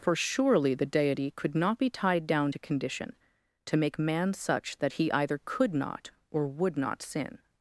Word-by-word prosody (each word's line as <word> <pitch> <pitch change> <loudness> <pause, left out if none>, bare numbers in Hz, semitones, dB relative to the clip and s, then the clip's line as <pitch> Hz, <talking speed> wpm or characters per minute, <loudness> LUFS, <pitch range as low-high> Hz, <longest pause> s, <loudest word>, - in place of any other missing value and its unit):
For 175 -1 +3
surely 165 - +4
the 140 +2 -1
Deity 140 -1 +1
could 155 0 -4
not 185 +7 +2
be 265 -1 +2
tied 185 -8 +1
down 145 -3 +2
to 145 +2 -5
condition, 135 -5 -4 0.5
to 155 - +1
make 150 +1 +1
man 165 +5 +1
such - - -2
that 140 -2 -1
he 160 +2 +1
either 145 +1 +1
could 260 -8 +1
not 140 -1 -4 0.2
or 150 -2 0
would 165 +4 -1
not 135 -1 -2
sin. - - -6
155 Hz, 190 wpm, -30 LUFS, 145-175 Hz, 0.5 s, surely